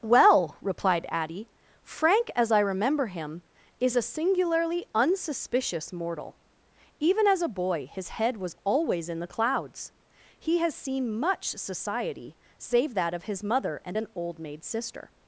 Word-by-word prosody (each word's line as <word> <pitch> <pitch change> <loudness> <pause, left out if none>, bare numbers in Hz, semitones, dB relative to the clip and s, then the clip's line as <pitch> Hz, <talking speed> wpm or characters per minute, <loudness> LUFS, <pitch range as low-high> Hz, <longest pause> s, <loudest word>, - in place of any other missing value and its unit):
"Well," 220 -8 +7
replied 185 -3 +1
Addie, 165 +6 -4 0.3
"Frank, 395 +9 +3
as 235 -1 +2
I 215 - +7
remember 215 +8 +1
him, 165 -3 -8 0.4
is 255 0 +2
a 245 - +5
singularly 335 - +1
unsuspicious 255 - 0
mortal. 170 -1 -6 0.6
Even 380 +7 +4
as 385 -3 +4
a 340 - +2
boy 180 - -3
his 190 -2 -7
head 225 +1 -1
was 180 -4 -6
always 200 - +1
in 165 -1 -4
the 170 - -5
clouds. 230 +8 -2 0.5
He 330 +2 +1
has 335 -2 +1
seen 265 -4 -3
much 305 - 0
society 485 - -5 0.2
save 245 +3 +1
that 170 -3 0
of 175 0 -6
his 205 -2 -5
mother 235 +6 -1
and 180 +3 -5
an 220 0 -2
old 170 -1 -6
maid 155 -1 -10
sister. 230 +1 -6
225 Hz, 155 wpm, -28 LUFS, -, 0.6 s, Well